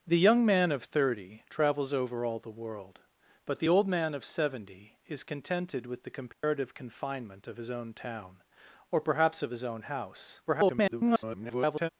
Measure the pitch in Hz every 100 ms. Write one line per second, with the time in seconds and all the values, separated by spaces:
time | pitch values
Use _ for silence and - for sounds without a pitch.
0 | - 170 185 240 226 185 180 139 - 151
1 | 135 107 92 107 _ - 151 147 135 139
2 | 123 120 120 113 117 110 113 107 95 -
3 | _ _ _ _ - 139 160 180 196 175
4 | 160 143 - - 147 131 98 95 104 _
5 | _ 147 - 147 - 180 180 135 120 123
6 | 120 - 123 - 151 143 127 - 123 -
7 | 135 135 113 98 120 110 117 123 117 110
8 | 123 113 92 92 _ _ - - _ 165
9 | 156 143 160 - 127 120 120 113 110 143
10 | 98 - - - - 143 190 123 196 117
11 | 240 233 110 180 113 117 151 151 165